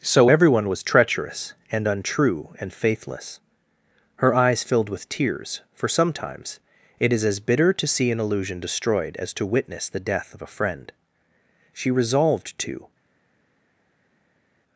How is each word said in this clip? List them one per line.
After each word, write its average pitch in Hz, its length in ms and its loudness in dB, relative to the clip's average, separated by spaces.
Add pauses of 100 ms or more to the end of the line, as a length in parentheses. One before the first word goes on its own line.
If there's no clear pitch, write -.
So - 280 6
everyone 135 400 6
was 92 160 -4
treacherous, - 680 0 (180)
and 107 160 0
untrue 101 600 0 (100)
and 95 120 -8
faithless! - 680 -4 (760)
Her 127 160 4
eyes 127 300 4
filled 113 260 0
with 101 200 -10
tears, - 540 -4 (120)
for - 140 -4
sometimes 82 720 -4 (400)
it 120 120 2
is 110 120 0
as 104 160 0
bitter 151 320 2
to 160 140 -4
see 123 260 0
an 113 80 -2
illusion 101 400 -2
destroyed 85 560 -2
as - 160 -8
to 104 140 -4
witness 98 420 -4
the 98 100 -8
death 95 360 -4
of - 80 -16
a 76 40 -12
friend. 85 460 -6 (800)
She - 180 -4
resolved 127 680 0
to - 300 -10 (1900)